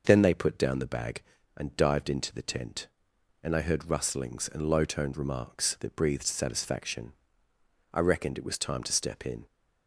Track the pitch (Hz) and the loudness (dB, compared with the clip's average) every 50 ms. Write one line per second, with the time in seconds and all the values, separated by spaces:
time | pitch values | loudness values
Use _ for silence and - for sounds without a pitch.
0 | _ - 104 101 101 92 85 - - - - - - 65 67 67 64 62 - 58 | _ 10 10 10 10 6 4 4 2 0 2 2 0 0 0 -2 -4 -4 -4 -4
1 | 58 58 - - - _ _ _ _ _ _ - 73 71 - - 80 71 73 73 | -4 -4 -6 -8 -14 _ _ _ _ _ _ -8 -8 -8 2 2 4 4 4 2
2 | - - 71 67 - - - 58 - - - 64 60 57 - - - _ _ _ | 0 -2 -2 -2 -4 -6 -8 -10 -10 -6 -6 -6 -8 -6 -10 -12 -12 _ _ _
3 | _ _ _ _ _ _ _ _ - 82 80 80 73 85 82 71 78 82 78 69 | _ _ _ _ _ _ _ _ -2 0 0 0 2 0 0 -2 0 -2 -2 0
4 | - - - 69 65 60 60 - - - - 76 76 78 80 80 78 - - 80 | 0 -2 -2 -4 -6 -6 -6 -8 -8 -6 -4 -4 0 2 4 4 2 2 0 -2
5 | 73 69 69 76 69 69 67 64 60 - - - - - - - - - _ - | -2 -2 -4 -4 -4 -4 -4 -4 -6 -10 -6 -4 -2 -2 -2 -4 -8 -10 _ 0
6 | 80 76 71 69 - - - - - 65 57 - - - 64 - - - - 58 | 0 0 0 0 -4 -6 -4 -2 -4 -4 -4 -6 -4 -4 -6 -6 -6 -8 -8 -8
7 | 57 60 - _ _ _ _ _ _ _ _ _ _ _ _ _ _ _ - - | -10 -12 -16 _ _ _ _ _ _ _ _ _ _ _ _ _ _ _ -2 2
8 | 85 90 85 - - 73 67 - 67 69 - - - - 69 64 60 - - - | 2 2 2 2 0 -6 -6 -6 -6 -6 -6 -4 -4 -4 -4 -6 -4 -2 -2 -2
9 | - 64 - _ - 65 60 57 57 _ _ _ _ _ _ _ _ | -2 -2 -8 _ -8 -8 -8 -8 -12 _ _ _ _ _ _ _ _